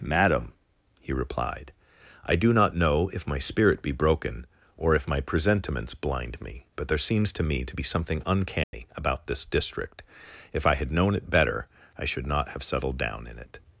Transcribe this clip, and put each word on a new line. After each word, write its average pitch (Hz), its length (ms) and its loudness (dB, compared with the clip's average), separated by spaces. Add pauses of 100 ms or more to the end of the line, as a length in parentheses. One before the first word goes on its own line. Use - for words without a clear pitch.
"Madam," 78 520 2 (460)
he - 140 -6
replied, 62 580 -4 (540)
"I 82 100 2
do 113 180 4
not 107 220 4
know 82 340 2
if - 180 -8
my 71 120 -2
spirit - 420 4
be 71 100 -4
broken, 67 560 0 (280)
or 80 200 4
if 73 120 0
my 71 140 0
presentiments 76 720 -2
blind 62 480 -6
me, 52 240 -12 (100)
but 73 120 -6
there 78 100 2
seems 107 360 4
to - 100 -2
me 71 200 0
to - 120 -8
be - 80 -4
something 82 420 2
uncanny 87 600 -2 (100)
about 69 300 -4
this 67 180 0
district. - 560 -2 (520)
If - 120 -2
I 76 100 6
had 64 160 -6
known 95 240 2
it - 140 -6
better 57 380 2 (300)
I - 80 -6
should 65 220 -4
not 71 220 -2
have - 140 -6
settled 65 340 -2
down 57 300 -6
in 57 100 -14
it. - 220 -18 (220)